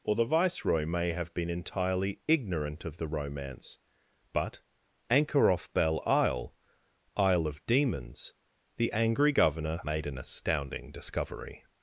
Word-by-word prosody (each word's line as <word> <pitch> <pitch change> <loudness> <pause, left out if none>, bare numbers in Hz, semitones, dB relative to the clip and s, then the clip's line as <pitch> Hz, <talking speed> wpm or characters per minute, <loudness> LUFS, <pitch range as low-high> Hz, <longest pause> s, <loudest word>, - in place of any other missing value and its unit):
Or 105 - +1
the 115 - +3
Viceroy 160 - +2
may 85 +1 0
have 85 0 -4
been 85 -1 -2
entirely 95 +2 -1
ignorant 90 - 0
of 80 -1 -6
the 80 - -3
romance, 70 -3 -5 0.6
but, - - -2 0.5
anchor 140 -1 +5
off 90 - -2
Belle 80 0 +2
Isle, - - +2 0.6
Isle 95 -5 +3
of 75 +1 -7
Demons, 115 - 0 0.4
the 115 - +1
angry 115 +7 +4
governor 80 - +2
made 75 0 -2
an 70 -2 -4
astounding 70 +2 -2
discovery. - - -5
85 Hz, 130 wpm, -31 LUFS, 75-115 Hz, 0.6 s, anchor